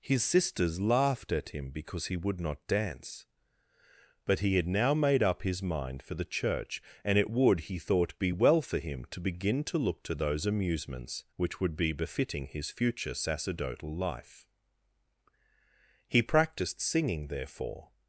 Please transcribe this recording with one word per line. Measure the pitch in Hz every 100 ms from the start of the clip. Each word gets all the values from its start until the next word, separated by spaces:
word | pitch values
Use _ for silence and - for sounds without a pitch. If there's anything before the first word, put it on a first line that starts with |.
His | - 131
sisters | - 127 - - 87 85
laughed | 104 123 139 131 -
at | 80 -
him | 76 69
because | 73 - 87 -
he | 90
would | 95 92
not | 82 73
dance; | - 101 107 64 - - - _ _ _ _ _ _ - _ _
but | - 98
he | 104
had | 95 85
now | 98 123
made | 151 147 135
up | 101 90
his | 95 90
mind | 95 80 65 65
for | -
the | 80
church, | - - 113 76 55 - - -
and | 101 101
it | 101
would, | 117 131 90 78
he | 90
thought, | - 95 87 -
be | 92
well | 90 123 165
for | - 76
him | 78 67 -
to | -
begin | 90 87 98 127
to | - 160
look | 107 85
to | -
those | 78 76 76 98
amusements | 104 92 80 - 65 60 - - -
which | 87 -
would | 90 78
be | 82
befitting | 71 78 - 131 76 67
his | 82 -
future | - 120 - 71
sacerdotal | 64 - 78 - 82 67 60 76
life. | 80 92 58 - - _ _ _ _ _ _ _ _ _ _ _ _ _ _ _ _ _
He | 120
practised | 113 156 160 - 90 -
singing, | - 160 151 80 73
therefore | 71 65 - 64 52 - _